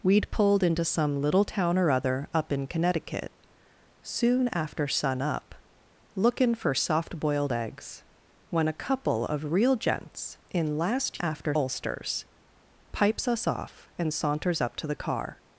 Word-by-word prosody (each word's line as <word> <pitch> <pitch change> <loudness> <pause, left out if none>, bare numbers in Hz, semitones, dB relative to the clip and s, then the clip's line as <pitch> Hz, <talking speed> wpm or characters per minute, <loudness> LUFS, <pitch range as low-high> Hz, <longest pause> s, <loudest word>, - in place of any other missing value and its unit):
We'd 200 +3 +4
pulled 200 -2 +4
into 170 -1 +3
some 150 -4 +1
little 185 +8 +4
town 180 -4 0
or 180 -5 +4
other 130 +1 0
up 160 -2 0
in 140 -1 -1
Connecticut 170 +1 -2 0.7
soon 245 +1 +2
after 155 -6 -2
sun 135 -2 +1
up, 150 +2 -3 0.6
lookin' 235 +4 +3
for 220 - 0
soft 160 +4 0
boiled 145 -3 0
eggs, 115 -2 -6 0.5
when 165 -2 +2
a 155 - 0
couple 265 - -1
of 150 0 -3
real 235 +10 +4
gents 230 - -3
in 155 -4 -1
last 230 - 0
after 155 -3 -2
ulsters 135 -4 -2 0.7
pipes 215 +5 +1
us 235 -1 +2
off - - -4
and 165 -3 -1
saunters 155 +3 0
up 120 - -1
to 155 - -4
the 150 - -2
car. - - -5
160 Hz, 150 wpm, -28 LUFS, 150-200 Hz, 0.7 s, We'd